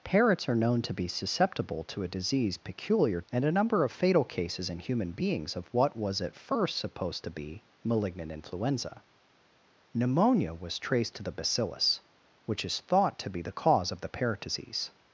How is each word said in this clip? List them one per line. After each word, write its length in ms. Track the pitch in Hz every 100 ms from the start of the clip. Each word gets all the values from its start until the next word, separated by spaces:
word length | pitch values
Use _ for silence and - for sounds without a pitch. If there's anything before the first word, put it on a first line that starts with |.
Parrots 460 | - 196 240 180 -
are 60 |
known 260 | 117 117 120
to 120 | 117
be 140 | - 87
susceptible 760 | - 95 - 185 - 95 80
to 180 | - -
a 40 | 90
disease 500 | 95 92 135 110 90
peculiar 640 | - - - 214 135 87 -
and 120 | 123
a 80 | 143
number 320 | 180 220 202
of 80 | 135
fatal 320 | - 185 180
cases 460 | 127 - 85 - 90
in 80 | 85
human 340 | - 123 87
beings 440 | 98 190 131 78 92
of 120 | -
what 240 | 120 143 117
was 240 | 104 92
at 140 | 87
first 420 | - - 254 185 -
supposed 480 | 104 - 90 -
to 60 | 87
be 340 | 85 73 85 _ _
malignant 480 | 113 113 101 87 80
influenza, 720 | 78 - 90 120 127 - - _ _ _ _ _ _ _ _ _
pneumonia 600 | 117 123 131 226 240 87
was 240 | 82 87 -
traced 360 | - 123 113
to 80 | -
the 100 | 98
bacillus 680 | - - - 101 - - - _ _ _ _ -
which 160 | 107
is 180 | 92 -
thought 360 | - 185 180 -
to 140 | -
be 100 | 92
the 120 | 82
cause 380 | - 165 123 90
of 120 | 95
the 60 | -
parrot 320 | - 123 107
disease. 500 | - - - 113 - _ _